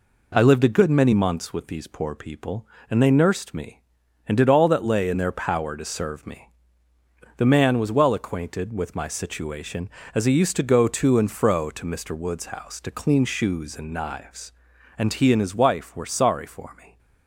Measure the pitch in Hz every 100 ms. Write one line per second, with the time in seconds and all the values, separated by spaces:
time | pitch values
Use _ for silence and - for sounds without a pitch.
0 | _ _ _ 113 123 131 127 110 185 147
1 | 131 104 95 85 - 87 - 80 - -
2 | 78 73 - - - 104 - - - 113
3 | 135 135 170 196 - 80 71 - _ _
4 | _ _ - 107 131 143 165 151 113 107
5 | 92 90 90 - - 85 78 76 80 -
6 | 78 73 - 73 - _ _ _ _ _
7 | _ _ - _ 120 143 135 123 107 117
8 | 151 101 - 92 87 - 92 107 87 90
9 | 73 - 90 - 76 76 - 90 98 -
10 | - 113 117 139 185 - 131 123 117 -
11 | 139 120 104 - 113 87 78 - 87 -
12 | - 80 85 85 - - - - - -
13 | - 143 127 - 107 85 76 - 78 82
14 | 76 69 - - - _ _ _ _ -
15 | 110 - 131 113 95 104 131 87 - -
16 | 80 - 123 73 73 - - - - _
17 | _ _